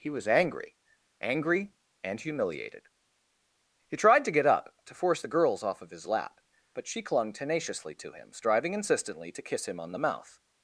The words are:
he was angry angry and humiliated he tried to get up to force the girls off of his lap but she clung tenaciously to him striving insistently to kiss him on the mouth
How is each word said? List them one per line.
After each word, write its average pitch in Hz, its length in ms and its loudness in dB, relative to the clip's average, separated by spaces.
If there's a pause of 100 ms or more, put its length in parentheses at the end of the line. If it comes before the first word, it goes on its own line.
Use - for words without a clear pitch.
he 151 80 -6
was 120 180 -4
angry 143 500 2 (440)
angry 160 520 0 (300)
and 101 160 -6
humiliated 92 680 -4 (1000)
he - 80 -8
tried 240 300 6
to 220 60 -2
get 147 160 4
up - 260 4 (140)
to - 80 -20
force 175 260 0
the - 80 -8
girls 131 340 2
off 98 200 -4
of 85 80 -18
his 85 180 -14
lap 104 320 -2 (340)
but - 140 -10
she 226 140 -6
clung 113 320 0
tenaciously 139 600 -6
to - 180 -14
him - 180 -20
striving 120 420 2
insistently 107 600 -2
to - 80 -10
kiss - 260 -6
him 90 100 -6
on 82 140 -8
the 90 80 -8
mouth 135 400 -4 (240)